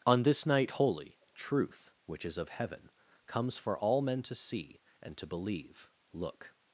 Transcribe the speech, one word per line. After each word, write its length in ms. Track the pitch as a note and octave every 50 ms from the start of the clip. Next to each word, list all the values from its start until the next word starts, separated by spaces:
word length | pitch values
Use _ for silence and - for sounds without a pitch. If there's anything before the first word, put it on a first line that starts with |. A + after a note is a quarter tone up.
| _
On 180 | B2 B2 B2 A#2+
this 220 | D3 D3 - -
night 260 | D#3 C#3+ C3+ C3 -
holy 480 | - - C#3 B2+ F2+ D2+ D2 C2+ - _ _ _ _
Truth, 580 | - - - D3 C#3 F#2+ - - - - - _ _ _
which 180 | - E2 - -
is 140 | E2+ D#2+
of 120 | F2+ E2 -
Heaven, 400 | - - A#2+ F#2 D#2 - - - _ _ _ _ _ _ _
comes 320 | - - A#2 A#2+ B2+ -
for 200 | - - A2 G2
all 240 | - G#2 G#2+ B2 C#3
men 200 | C#3 C3+ B2+ C3 B2
to 120 | - B2
see 440 | - - - - G2 D2+ C2+ - - _ _ _ _
and 160 | - D#2+ D#2
to 80 | - -
believe. 640 | D#2+ F2 E2+ F#2 G#2 G#2 D#2 C2 - - - - - _ _ _ _ -
Look!" 420 | E2 E2+ - - _ - - _ _ _ _